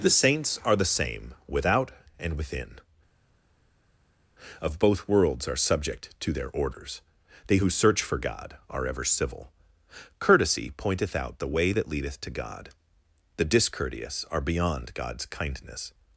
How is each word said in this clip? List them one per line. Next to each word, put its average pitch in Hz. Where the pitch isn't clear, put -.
The -
saints 143
are 110
the 98
same 58
without 85
and 80
within; 73
of 78
Both 104
worlds 82
are 67
subject -
to 80
their 67
orders. -
They 101
who 95
search 107
for 69
God 55
are 65
ever 64
civil. -
Courtesy 107
pointeth -
out 62
the 71
way 85
that 104
leadeth 69
to -
God. 55
The 78
discourteous 62
are 78
beyond 82
God's 60
kindness. -